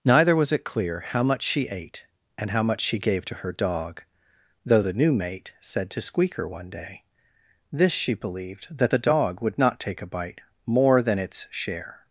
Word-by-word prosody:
Neither 160 +7 +7
was 155 -2 +3
it 150 - 0
clear 85 -1 -4
how 120 +5 -2
much 135 0 +1
she 140 -3 +2
ate, 90 -4 -11 0.3
and 105 -1 -5
how 110 0 +1
much 110 0 0
she 115 - +2
gave 95 -2 -1
to - - -7
her 90 - -7
dog, 85 -4 -4 0.6
though 115 -2 +6
the 95 -3 -2
new 150 +8 +3
mate 95 -6 -4
said - - -1
to - - -2
Squeaker 180 +1 +1
one 90 -1 -12
day - - -13 0.7
this 180 +4 +4
she 125 - +2
believed 95 - -10
that 125 -4 +2
the 130 - +2
dog 135 -8 +1
would - - -3
not - - +3
take - - -6
a - - -9
bite 90 0 -8 0.2
more 130 +1 +5
than 110 -4 0
its 95 - -4
share. - - -5
110 Hz, 200 wpm, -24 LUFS, 90-135 Hz, 0.7 s, Neither